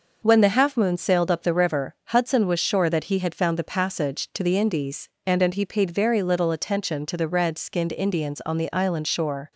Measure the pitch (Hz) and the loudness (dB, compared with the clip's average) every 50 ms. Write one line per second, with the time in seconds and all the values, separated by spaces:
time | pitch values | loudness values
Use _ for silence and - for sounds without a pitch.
0 | _ _ _ _ - 214 226 226 214 196 196 240 277 294 - 240 208 185 175 170 | _ _ _ _ 2 4 6 6 6 4 4 2 2 2 2 0 2 2 0 -2
1 | - - 180 175 175 170 175 165 - 175 165 175 180 175 160 143 135 - _ _ | 2 2 2 2 4 2 0 0 0 0 2 2 2 2 0 -2 -4 -4 _ _
2 | _ - - 240 247 - - 240 208 180 175 170 - - - 196 180 160 165 156 | _ 0 0 0 2 2 2 2 2 2 0 0 0 0 2 2 2 2 0 0
3 | - - 196 190 180 175 - - 185 170 165 165 165 - - 190 185 190 - - | 0 0 -2 -2 -2 -4 -2 -2 -2 -2 0 -2 -4 -4 -4 -4 -4 -4 -2 -2
4 | 151 139 135 - - _ _ - 175 175 180 196 214 220 175 151 139 139 139 - | -2 -2 -2 -6 -10 _ _ -2 0 0 2 2 0 0 0 -2 -4 -4 -8 -10
5 | - _ _ _ _ 190 180 180 180 180 175 196 202 - - 214 202 175 170 202 | -16 _ _ _ _ 0 2 2 2 0 0 -2 -4 -2 0 0 0 0 0 0
6 | 208 233 233 214 185 175 180 175 175 165 165 156 - - 202 202 - - 160 143 | 0 2 2 0 2 0 0 2 2 0 0 -2 -2 -2 -2 -4 -2 -4 -4 -4
7 | 147 - - 165 165 156 180 180 175 165 160 - - - - 180 170 170 - - | -4 -6 -4 -4 -2 0 0 0 0 0 -2 -6 -10 -6 -4 -2 -2 -2 -2 -2
8 | 185 202 185 160 151 147 147 - - - 160 165 160 - - 185 190 190 175 156 | -2 -2 0 -2 -2 -4 -6 -6 -6 -4 -2 -2 -4 -2 -2 -2 -2 0 -2 -2
9 | 156 - - - 160 147 139 139 147 - _ | -4 -4 -2 -2 -2 -2 -4 -6 -8 -12 _